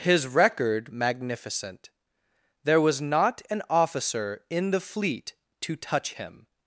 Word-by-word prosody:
His 175 -4 +5
record 120 - +3
magnificent. 120 +1 -4 0.7
There 155 +2 +5
was 155 -2 +3
not 150 - +2
an 210 -1 -2
officer 130 -11 0
in 175 +3 -1
the 190 0 +2
fleet 205 +2 -4 0.3
to - - -3
touch - - -3
him. - - -13
150 Hz, 125 wpm, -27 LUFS, 120-180 Hz, 0.7 s, His